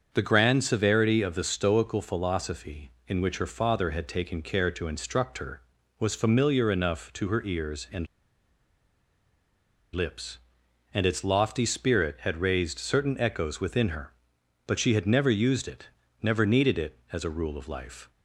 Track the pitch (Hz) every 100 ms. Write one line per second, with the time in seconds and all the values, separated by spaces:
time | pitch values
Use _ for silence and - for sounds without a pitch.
0 | _ - 101 107 113 131 123 110 101 110
1 | 110 110 95 87 80 - 101 110 113 107
2 | - 87 90 95 - 90 76 73 71 _
3 | - 95 92 - 87 - 117 110 87 78
4 | 80 92 87 85 78 98 90 - 85 78
5 | - 127 120 - 67 - _ _ _ _
6 | 107 - 113 117 143 135 110 95 87 82
7 | - - 95 110 104 85 76 76 - 95
8 | 82 _ _ _ _ _ _ _ _ _
9 | _ _ _ _ _ _ _ _ _ 87
10 | 82 - - - _ _ _ _ _ 107
11 | 92 - 98 95 110 - 117 - 131 117
12 | 76 - 101 80 95 92 85 - - 135
13 | 139 131 117 - 78 - 95 123 110 78
14 | 69 _ _ _ _ _ - 104 127 107
15 | 95 127 139 104 120 139 - - - _
16 | _ _ 110 110 104 123 135 85 76 -
17 | _ 87 85 78 78 73 73 67 62 -
18 | - _